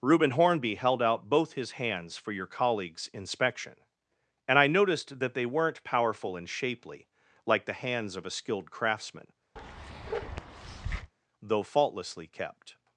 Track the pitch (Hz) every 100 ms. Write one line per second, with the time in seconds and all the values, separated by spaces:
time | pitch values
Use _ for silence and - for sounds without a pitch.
0 | 123 165 147 127 175 165 120 101 127 127
1 | 117 113 98 147 156 - 117 - 120 92
2 | 85 - - 101 92 - 127 110 90 80
3 | - 110 95 - 127 - - - _ _
4 | _ _ _ _ - 135 143 180 202 160
5 | - 135 127 127 120 143 160 151 - 123
6 | 117 104 104 90 85 - 127 117 - 73
7 | _ _ _ _ - 110 - 98 127 120
8 | 104 90 90 - - 101 90 - 113 107
9 | - - - _ _ - - - - -
10 | - 440 - - - - - - - -
11 | - _ _ _ 104 107 95 147 147 95
12 | 87 - 82 - 80 - - - _